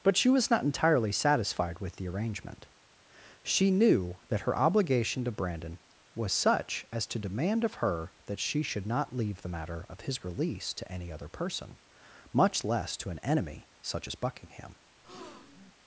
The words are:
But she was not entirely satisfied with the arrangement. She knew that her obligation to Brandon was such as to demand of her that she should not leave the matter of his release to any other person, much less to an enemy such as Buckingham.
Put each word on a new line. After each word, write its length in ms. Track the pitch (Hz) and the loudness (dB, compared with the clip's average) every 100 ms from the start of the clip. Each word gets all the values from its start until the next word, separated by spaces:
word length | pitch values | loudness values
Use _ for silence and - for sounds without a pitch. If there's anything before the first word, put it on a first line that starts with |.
But 140 | 196 190 | 4 6
she 120 | 247 | 6
was 200 | 269 220 | 4 4
not 140 | 233 | 2
entirely 480 | 139 - 160 147 107 | 2 4 4 6 4
satisfied 680 | - 147 139 101 - 87 85 | 2 4 4 2 -2 -2 -2
with 180 | 92 - | -8 -4
the 100 | 90 | -4
arrangement. 600 | 92 113 98 - - - _ _ _ _ - - - | -2 -4 -4 -10 -16 -20 _ _ _ _ -20 -20 -14
She 280 | - - 196 | -4 2 4
knew 460 | 190 226 120 90 90 - | 6 6 6 2 -6 -2
that 120 | 104 | -2
her 160 | - 98 | 0 2
obligation 680 | 143 208 170 127 113 135 | 4 4 4 2 2 -2
to 60 | 123 | -2
Brandon 480 | 104 90 87 82 85 _ _ _ | -2 -4 -2 -6 -10 _ _ _
was 200 | - 107 | -4 -2
such 520 | - 214 202 - - - | 2 2 2 -2 -8 -6
as 160 | 117 - | -6 -4
to 120 | 120 | -4
demand 440 | 101 101 175 220 | -4 -2 0 0
of 120 | 233 | -2
her 360 | - 110 85 82 - | 0 0 0 -4 -12
that 140 | - 101 | -8 -6
she 220 | - 147 | -2 -2
should 240 | 151 107 | -2 -4
not 300 | 98 123 147 | -2 -2 -2
leave 280 | 127 107 98 | -2 -4 -4
the 60 | 90 | -6
matter 360 | 85 80 82 - | -6 -6 -8 -8
of 120 | 110 | -10
his 240 | - 127 | -8 -6
release 480 | 92 90 165 104 - | -6 -4 -4 -4 -8
to 180 | - - | -8 -8
any 200 | 92 87 | -8 -8
other 180 | 78 78 | -8 -10
person, 500 | - 180 - - - _ - - - - | -6 -6 -6 -10 -16 _ -20 -20 -20 -2
much 300 | 120 196 - | 4 4 4
less 340 | 104 - - - | 0 -2 -2 -6
to 120 | - | -6
an 100 | 82 | -6
enemy 500 | - 151 80 - - _ | 0 0 0 -8 -16 _
such 280 | - 85 - | -6 -6 -6
as 80 | |
Buckingham. 640 | - 127 - - - - - _ _ - - - - - 190 190 _ | -6 -6 -6 -18 -16 -16 -20 _ _ -20 -18 -16 -18 -20 -20 -20 _